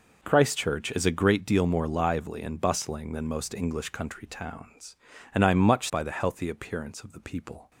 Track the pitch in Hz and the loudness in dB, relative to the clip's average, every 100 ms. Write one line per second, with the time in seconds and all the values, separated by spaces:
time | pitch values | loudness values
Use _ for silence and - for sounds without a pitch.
0 | _ _ - 147 143 - - 73 - 90 | _ _ 2 4 4 2 -2 -2 -4 0
1 | 90 85 98 101 90 98 87 85 80 80 | 0 4 4 4 4 2 4 2 0 0
2 | 82 82 82 82 80 80 92 87 - 76 | 0 0 -4 -8 -8 -2 0 0 -4 -8
3 | 78 78 78 78 - - 85 78 - - | -6 -6 -4 -4 -6 -4 -4 -4 -6 -8
4 | 78 - - - 85 - - _ - _ | -8 -8 -14 -10 -10 -12 -18 _ -20 _
5 | _ - - 98 95 92 98 127 - 82 | _ -20 -4 4 6 6 6 4 2 -4
6 | 78 - 90 - 85 76 - 85 73 - | -4 -2 -2 -2 -6 -6 -8 -8 -8 -12
7 | 92 - - 90 - - - _ | -16 -16 -10 -10 -10 -16 -18 _